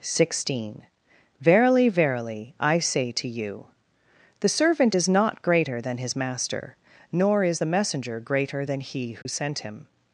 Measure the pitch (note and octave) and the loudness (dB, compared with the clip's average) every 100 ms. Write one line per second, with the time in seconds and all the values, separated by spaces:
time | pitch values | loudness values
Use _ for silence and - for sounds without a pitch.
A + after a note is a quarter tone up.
0 | - - D#3+ - - C3 G#2+ - - _ | -6 0 0 0 -4 -4 -6 -12 -20 _
1 | _ _ _ _ D3 G3 B3+ B3+ B3 F3 | _ _ _ _ 4 6 6 4 4 4
2 | D3 B2 A#2 A2 A#2 _ D3+ E3 - D3 | 2 0 -4 -8 -12 _ 0 0 0 -2
3 | B2 - B2+ A#2 G#2 G2+ - _ _ _ | -2 -4 -6 -6 -6 -8 -14 _ _ _
4 | _ _ _ _ G3+ - D#4+ D#4+ B3 F#3 | _ _ _ _ 0 4 2 4 4 4
5 | F3+ F#3+ A3 - - E3+ C#3 A#2+ B2 B2 | 2 2 2 -2 2 2 2 -4 -4 -6
6 | B2 C#3 C3 B2+ - A2 - - _ - | -6 -4 -4 -4 -6 -6 -8 -20 _ -20
7 | - E3 G3 G#3 F3+ E3 D#3+ F3+ G#3 C#3+ | -4 0 2 2 2 0 0 0 0 -4
8 | B2 A2+ A2+ C#3 C#3 C#3 C#3+ C#3 C3+ C#3 | -6 -8 0 0 0 -4 -4 -4 -6 -8
9 | A#2+ A2 - - D3 C#3+ G#2+ G#2+ - _ | -8 -8 -10 -6 -4 -6 -8 -14 -18 _
10 | _ | _